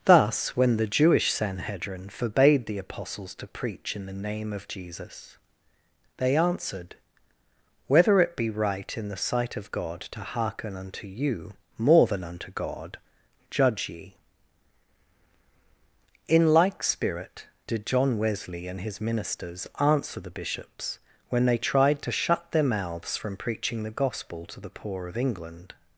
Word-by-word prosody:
Thus, 150 - +7
when 125 -2 +4
the 110 0 +1
Jewish 150 +11 +5
Sanhedrin 95 -1 -3
forbade 130 +4 +4
the 105 -2 -4
Apostles 95 - -8
to - - -11
preach - - -5
in 100 -2 -8
the 95 - -9
name 105 +2 -5
of 100 -1 -7
Jesus, 90 -3 -10 0.8
they 130 +2 +2
answered, 160 - 0 0.9
"Whether 180 +8 +7
it 175 -1 +3
be 115 -1 -1
right 105 -2 -2
in 105 -2 -5
the 100 -3 -4
sight 120 0 -1
of 105 - -8
God 85 0 -5
to 105 - -9
hearken 110 -1 -4
unto 95 +2 -9
you 110 +1 -4 0.2
more 155 +9 +8
than 100 -3 -3
unto 85 +1 -9
God, - - -7 0.5
judge 130 -6 +2
ye." 95 +4 -13 2.1
In 165 -1 +6
like 175 +5 +5
spirit - - -2 0.2
did 110 -2 -3
John 130 -1 +2
Wesley 95 -5 -3
and 95 +1 -7
his 105 +1 -6
ministers 105 -5 -3
answer 145 0 +2
the - - -11
bishops - - -6 0.3
when 120 0 +2
they 120 -1 +4
tried 140 +4 +3
to - - -3
shut 170 0 0
their 155 -2 +4
mouths 95 - -1
from 100 -2 -6
preaching 110 +3 -3
the 110 - -5
gospel 110 -9 -3
to - - -13
the - - -11
poor 95 -4 -7
of 90 - -9
England. 85 -9 -4
110 Hz, 150 wpm, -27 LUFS, 95-130 Hz, 2.1 s, more